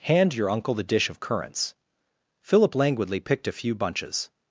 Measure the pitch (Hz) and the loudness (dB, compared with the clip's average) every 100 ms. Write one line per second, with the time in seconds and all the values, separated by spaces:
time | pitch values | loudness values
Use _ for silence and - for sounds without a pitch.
0 | - 170 190 120 98 110 120 110 90 110 | 2 4 4 2 -2 -2 -2 -4 0 0
1 | - - - 110 67 - - _ _ _ | 0 -6 -4 -4 -4 -6 -8 _ _ _
2 | _ _ _ _ - 202 208 135 143 123 | _ _ _ _ 2 4 4 2 0 0
3 | 92 95 - 139 - - 117 107 98 - | -2 -4 -2 -2 -2 -4 -6 -2 -4 -4
4 | 73 - - _ _ | -8 -8 -10 _ _